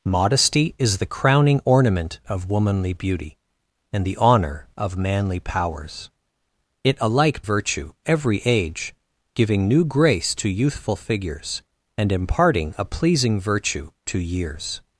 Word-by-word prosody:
Modesty 115 - +3
is 115 -7 +2
the - - -3
crowning 140 0 +4
ornament 105 -11 +3
of 95 -3 -6
womanly 100 -3 0
beauty, 90 -5 -6 0.6
and 100 -2 -1
the 95 +1 -4
honor 95 -12 +3
of 100 -3 -5
manly 95 -1 -2
powers. 85 -4 -6 0.7
It 135 0 +3
alike 140 +7 +2
virtue 105 -1 -2
every 135 -11 +1
age, 105 -10 0 0.4
giving 105 -4 +1
new 155 +10 +5
grace 145 - +3
to 110 - -2
youthful 110 +1 -2
figures, 95 -11 -5 0.4
and 105 -2 +1
imparting 95 - +1
a 100 - -3
pleasing 130 - +1
virtue 105 +1 -2 0.2
to - - -3
years. 85 -2 -6
100 Hz, 130 wpm, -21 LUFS, 90-125 Hz, 0.7 s, new